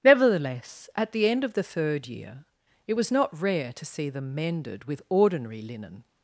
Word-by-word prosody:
Nevertheless, 195 - +5
at 220 +1 -1
the 220 -1 +3
end 245 +5 +1
of 260 -4 -2
the 200 - 0
third 150 -6 -3
year, 130 +4 -14 0.4
it 220 - 0
was 235 +1 0
not 265 - +2
rare 170 -10 -1
to 155 - -12
see 145 -1 -5
them 135 -1 -8
mended 155 -4 -5
with 145 -1 -6
ordinary 170 - +3
linen. 110 -1 -13
160 Hz, 185 wpm, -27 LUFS, 135-215 Hz, 0.4 s, Nevertheless